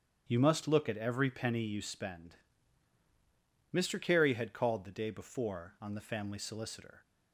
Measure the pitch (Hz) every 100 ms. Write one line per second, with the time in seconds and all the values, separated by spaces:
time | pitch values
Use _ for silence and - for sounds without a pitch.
0 | _ _ _ 120 143 156 - 151 147 104
1 | 113 123 135 - 123 117 110 104 - -
2 | 101 87 85 - _ _ _ _ _ _
3 | _ _ _ _ _ _ _ 165 180 -
4 | - 175 147 113 113 - 120 110 92 95
5 | 110 98 - - 113 90 85 _ 104 104
6 | - 107 101 104 - 110 110 - - -
7 | _ _ _